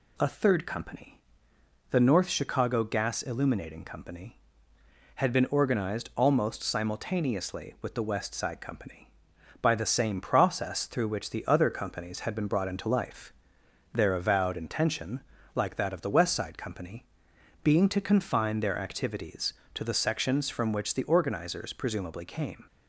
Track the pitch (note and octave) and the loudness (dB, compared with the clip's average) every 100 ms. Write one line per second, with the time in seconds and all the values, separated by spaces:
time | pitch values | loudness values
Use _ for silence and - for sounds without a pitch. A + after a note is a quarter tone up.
0 | _ _ C#3+ - G#3 F3 - - - - | _ _ -2 2 2 2 0 -8 -8 -14
1 | - - _ _ _ _ _ _ _ B2+ | -18 -20 _ _ _ _ _ _ _ 4
2 | B2 E3 F#3 - C3+ C3+ B2 A#2+ A2 A2+ | 6 6 4 -2 -2 0 2 2 0 0
3 | A2+ - C3+ A#2+ C#3 A2 D#2+ D#2+ F2+ E2+ | 0 -2 -4 0 2 2 -4 -10 -12 -12
4 | - F2 G#2 - _ _ _ _ _ _ | -12 -12 -14 -16 _ _ _ _ _ _
5 | - - C3 B2+ C3 C#3+ C3+ A2+ F#2+ A2 | -20 -2 2 4 4 4 4 2 0 -4
6 | - - C3 C3+ G#2+ - - A2 G#2+ G#2+ | -6 2 4 4 2 -2 -2 0 -2 -4
7 | - F#3 D3 G2+ - F2 D2 - G#2+ - | -2 -2 0 -2 -4 -8 -10 -10 -6 -4
8 | G#2+ G2+ - - F2 E2+ - F2 - - | -2 -2 -4 -4 -6 -6 -12 -12 -16 -18
9 | - _ _ _ - - A#2+ A2 G#2+ - | -20 _ _ _ -20 2 2 4 2 2
10 | A2 F#2+ - C3 F3 - F2 F2+ - - | 2 -2 4 6 6 2 -6 -6 -4 -2
11 | A2 G#2 - A2 - D3+ C3+ - G2 - | -2 -2 -4 -6 2 4 4 0 -8 -8
12 | F2 F2+ - G#2+ G#2 G2+ F#2+ F#2 A2 A#2+ | -10 -6 -4 -4 -2 -2 -2 -4 -2 -2
13 | - - - - _ _ _ _ _ - | -2 -12 -20 -20 _ _ _ _ _ 2
14 | G2+ F#2 F#2 G2 F#2 F2+ E2 - D#3+ - | 2 2 2 2 2 -2 -6 0 0 0
15 | E2 B2+ - - - - G2 - G2 F#2+ | -6 -8 -10 -20 -8 -4 -4 -2 -4 -4
16 | G#2 C3 F3 - E2 - - - F2+ A2+ | 2 4 4 0 -4 -8 -12 -10 -12 -12
17 | _ _ _ _ _ _ D#3 D#3 F#3+ G3+ | _ _ _ _ _ _ 4 6 4 2
18 | G3 G3+ - B2 A2 G#2+ G#2 G2 F#2+ - | 4 2 4 0 2 0 0 0 -4 -4
19 | A#2+ G#2 E2 - - - _ - A#2 A2 | -4 -4 -8 -6 -6 -6 _ -8 -2 0
20 | - A2 - C#3 C#3+ - A2+ G#2+ G#2 - | 0 0 0 0 0 -2 0 0 -2 -4
21 | - E3+ C#3+ F#2 E2+ F2 - - B2+ G#2+ | 2 2 2 -4 -6 -8 -10 -6 -2 -2
22 | F2 E2+ F2 - C3 E2+ - _ | -4 -8 -8 -6 -6 -8 -20 _